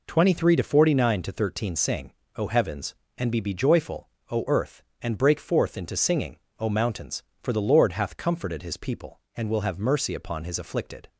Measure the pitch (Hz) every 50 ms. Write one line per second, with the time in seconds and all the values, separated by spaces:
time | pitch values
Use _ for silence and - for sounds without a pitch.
0 | _ - - 160 175 196 175 - 160 170 170 139 120 - - 147 156 156 147 131
1 | 123 120 107 95 87 - - - 110 95 - - 113 98 85 - - - 117 76
2 | 65 64 _ _ _ _ _ - 107 90 101 120 104 87 76 71 - - - _
3 | _ _ _ - 127 120 110 113 95 101 95 - 127 139 165 165 - - 80 -
4 | - _ _ _ _ _ 120 117 - - 147 113 80 - - - _ _ _ _
5 | - 120 113 95 127 143 151 - - - 175 156 107 92 - 101 90 - 98 -
6 | - - 175 151 92 69 - _ _ _ _ _ 110 110 101 107 117 120 113 -
7 | 76 62 - - _ _ _ _ - - 113 107 101 110 143 160 131 98 85 107
8 | 104 - - - - 175 170 170 - 87 85 73 87 87 - - - - 117 -
9 | - 71 - _ _ _ _ - 113 107 110 107 95 104 87 87 104 123 143 143
10 | - - 87 78 - - 85 78 78 85 85 90 82 - - 123 - _ - -
11 | - - _